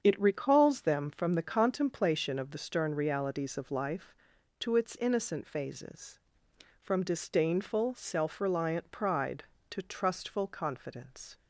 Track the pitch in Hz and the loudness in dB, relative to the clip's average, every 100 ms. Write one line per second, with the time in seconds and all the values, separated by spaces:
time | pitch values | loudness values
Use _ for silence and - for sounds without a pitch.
0 | 208 196 202 196 - 285 294 269 - 147 | 4 6 2 2 4 6 6 4 0 0
1 | 147 - 170 170 - 220 233 247 285 - | -2 -2 0 0 0 2 2 2 -4 2
2 | 180 156 - 135 135 151 - 170 156 147 | 0 2 0 -4 -4 -8 -4 -2 0 0
3 | 147 139 139 143 139 - 131 135 139 175 | 0 0 -2 -4 -4 -6 -4 -4 -2 -6
4 | - _ _ _ _ _ - 233 226 - | -10 _ _ _ _ _ 0 0 0 -2
5 | 240 240 - 156 - 151 135 135 - - | 0 0 0 -6 -6 -6 -6 -8 -14 -16
6 | - - _ _ _ _ - _ - 190 | -20 -20 _ _ _ _ -20 _ -2 0
7 | 185 170 - 180 160 180 - 220 240 247 | 0 -2 2 2 4 0 0 0 0 -4
8 | - 170 156 - 196 175 165 165 - - | -6 -2 -2 -2 0 0 0 -2 -6 -4
9 | 202 156 131 131 - _ _ - - - | 0 0 -2 -6 -12 _ _ -10 -10 -2
10 | 185 180 - 208 196 - 156 127 - 123 | -2 -2 -6 -4 -4 -4 -6 -4 -10 -12
11 | 127 - - - | -16 -18 -20 -20